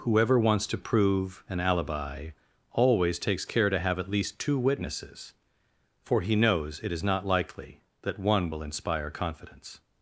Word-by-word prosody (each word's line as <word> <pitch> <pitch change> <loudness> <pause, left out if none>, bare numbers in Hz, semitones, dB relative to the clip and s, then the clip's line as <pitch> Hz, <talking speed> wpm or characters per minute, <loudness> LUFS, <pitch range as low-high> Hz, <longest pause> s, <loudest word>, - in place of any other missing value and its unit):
Whoever 115 +2 +4
wants 110 -3 +3
to - - -3
prove 95 -3 +1
an 90 -2 -4
alibi 75 -5 -2 0.4
always 95 -9 +3
takes 95 -1 -1
care 110 -3 +2
to 95 - +1
have 90 0 -1
at 90 +1 -5
'least 100 0 -2
two 145 -1 0
witnesses, 135 +2 -3 0.7
for - - +1
he 110 +5 0
knows 85 -9 +2
it - - -3
is 85 0 -4
not 95 -2 +1
likely 95 -3 -2 0.2
that - - -4
one 100 -3 +2
will 80 -1 -6
inspire 75 0 -4
confidence. 80 0 -8
95 Hz, 160 wpm, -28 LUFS, 85-110 Hz, 0.7 s, Whoever